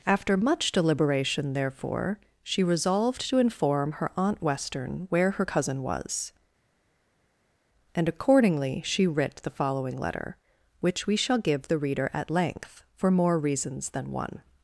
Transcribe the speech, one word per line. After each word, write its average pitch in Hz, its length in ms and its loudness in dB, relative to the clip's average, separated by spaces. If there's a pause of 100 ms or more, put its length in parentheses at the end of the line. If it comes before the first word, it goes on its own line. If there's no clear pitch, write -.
After 196 300 2
much 254 360 0
deliberation, 143 800 2
therefore, 135 640 -4 (240)
she - 200 0
resolved 185 680 0
to 262 80 2
inform 147 560 2
her - 240 -6
aunt 196 240 0
Western 139 680 -4
where 180 220 2
her 196 140 -2
cousin 139 400 -2
was, - 480 -6 (1600)
and 165 140 2
accordingly 165 760 4
she - 240 2
writ 147 360 0
the 131 80 -6
following 135 460 -2
letter, - 400 -6 (440)
which - 260 0
we 202 80 2
shall 247 240 0
give 147 300 0
the 160 100 2
reader 139 340 -2
at - 180 -4
length, - 520 -2 (140)
for 190 140 2
more 175 280 4
reasons 139 520 -2
than 135 200 -8
one. - 320 -8 (200)